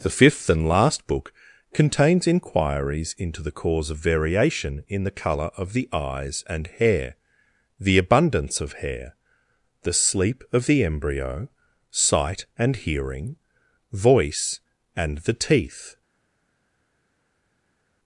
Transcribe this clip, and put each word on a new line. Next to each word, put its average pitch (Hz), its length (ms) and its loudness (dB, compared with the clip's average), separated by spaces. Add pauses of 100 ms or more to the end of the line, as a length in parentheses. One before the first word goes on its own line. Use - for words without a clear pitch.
The 95 80 -2
fifth - 400 4
and 80 180 2
last 101 380 2
book 69 260 -4 (420)
contains 156 520 4
inquiries 78 920 -2
into 82 240 -8
the 85 80 -6
cause 80 400 -2
of 76 80 -8
variation 80 880 0
in 98 160 -4
the 95 140 -6
colour 78 380 -4
of 95 180 -8
the 127 200 -2
eyes 69 560 -6
and 80 160 -6
hair, 85 520 0 (640)
the 95 200 4
abundance 107 600 2
of 71 120 -8
hair, 64 400 -10 (680)
the 90 100 -4
sleep 104 580 0
of 127 140 0
the 147 180 4
embryo, 71 680 -4 (420)
sight - 560 0 (100)
and 123 200 0
hearing, 69 580 -6 (560)
voice 101 720 2 (340)
and 76 240 -4
the 117 140 -2
teeth. - 640 -2 (2000)